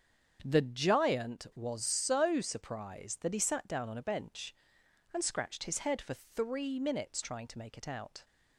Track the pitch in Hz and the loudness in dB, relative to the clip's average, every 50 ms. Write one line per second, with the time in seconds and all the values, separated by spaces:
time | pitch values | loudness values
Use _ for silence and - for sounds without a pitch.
0 | _ _ _ _ _ _ _ - - 139 139 156 139 123 120 127 143 180 208 277 | _ _ _ _ _ _ _ -10 -4 4 6 6 6 4 -2 2 6 8 8 8
1 | 320 285 156 123 117 117 120 - - - _ 120 113 120 120 113 113 - - - | 8 6 4 2 0 -4 -6 -8 -12 -14 _ -6 -4 -4 -2 -2 -2 0 0 0
2 | - - 262 269 311 349 339 269 - - - - - - 120 110 104 98 92 - | 2 2 4 4 6 4 4 2 2 0 -4 -6 -6 -6 -6 -6 -6 -8 -10 -12
3 | - - - - - 170 196 214 185 - 302 - - - 165 135 120 113 110 120 | -8 -10 -8 -2 -2 0 2 2 2 2 0 -2 -2 -2 -2 -2 -2 -2 -4 -4
4 | 127 110 110 120 110 113 _ - - - _ _ _ _ _ _ _ _ _ _ | -2 -2 -2 -2 -4 -8 _ -12 -12 -12 _ _ _ _ _ _ _ _ _ _
5 | _ _ - 349 339 - - - 117 - - - - 175 165 - - 285 285 - | _ _ -4 -2 -2 0 0 -2 -4 -4 -6 -8 -6 -4 -4 -2 0 0 0 0
6 | - - 175 - - - - - 226 233 254 277 277 277 269 254 269 294 277 - | -2 -8 -8 -8 -8 -8 -2 -2 -2 0 0 -2 -2 -2 -2 0 0 0 0 0
7 | - - - - - - 123 117 117 - - 120 110 107 - 127 - 151 135 113 | -4 -4 -6 -6 -6 -4 -6 -8 -8 -8 -10 -10 -10 -10 -12 -10 -8 -6 -6 -6
8 | 104 - _ - - _ _ _ _ _ _ | -8 -10 _ -18 -20 _ _ _ _ _ _